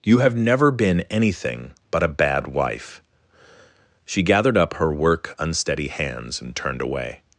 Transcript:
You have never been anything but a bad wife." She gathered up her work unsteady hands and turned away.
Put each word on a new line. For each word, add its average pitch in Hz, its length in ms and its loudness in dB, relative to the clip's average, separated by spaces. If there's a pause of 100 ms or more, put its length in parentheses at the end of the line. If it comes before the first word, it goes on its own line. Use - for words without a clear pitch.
You 117 160 6
have 127 160 4
never 127 360 4
been 98 380 2
anything 69 640 -2 (180)
but 85 120 2
a 85 40 2
bad 71 400 0
wife." 65 540 -4 (1040)
She - 180 -2
gathered 104 340 4
up 87 180 2
her 80 160 0
work 80 460 0
unsteady 76 500 -4
hands 62 560 -8
and 62 140 -12
turned 64 260 -6
away. 64 400 -6 (160)